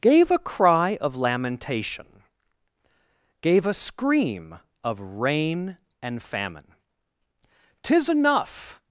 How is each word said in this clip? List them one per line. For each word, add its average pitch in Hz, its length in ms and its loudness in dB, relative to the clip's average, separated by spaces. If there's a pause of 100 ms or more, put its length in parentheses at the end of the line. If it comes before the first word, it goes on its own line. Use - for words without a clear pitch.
Gave 320 300 6
a 359 80 2
cry 180 600 2
of 135 160 -4
lamentation. 123 1080 -4 (1160)
Gave 180 260 4
a 202 60 -2
scream 127 840 -2 (260)
of 113 160 -4
rain 151 760 -2 (240)
and 120 220 -8
famine. 95 480 -8 (1120)
"Tis 320 260 2
enough! 294 680 -2 (120)